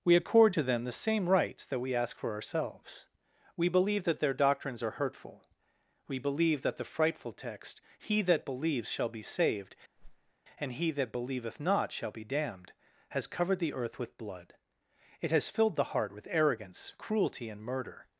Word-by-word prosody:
We 175 -1 +8
accord 220 +3 +7
to 155 - +2
them 125 -1 0
the 125 - -3
same 215 - +3
rights 190 -1 +3
that 130 -3 -3
we 130 +1 -2
ask 120 -1 0
for - - -3
ourselves. 105 0 -4 0.5
We 170 +1 +3
believe 185 +2 +3
that 165 -3 0
their 140 -3 +2
doctrines 140 -3 +1
are - - -1
hurtful. - - -6 0.6
We 130 -1 -3
believe 145 +1 +1
that - - -1
the - - -4
frightful 160 +1 -1
text, - - -8 0.2
"He 210 0 +1
that 175 -4 +3
believes 135 -2 -2
shall 115 - 0
be 110 -1 -10
saved, 100 -1 0 0.8
and 140 -3 -4
he 165 +5 0
that 135 -6 -2
believeth 125 0 -5
not 190 +6 +1
shall - - -3
be 110 0 -11
damned," 120 -8 -4 0.4
has - - 0
covered 180 +2 0
the 165 -5 -1
earth 120 -2 -5
with 120 - -7
blood. 95 -6 -11 0.7
It - - -2
has - - +4
filled 220 -6 +2
the 140 - 0
heart 105 - 0
with 105 - -14
arrogance, 120 - 0
cruelty 190 - -1
and 105 0 -12
murder. 125 +2 -6
140 Hz, 180 wpm, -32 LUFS, 120-170 Hz, 0.8 s, We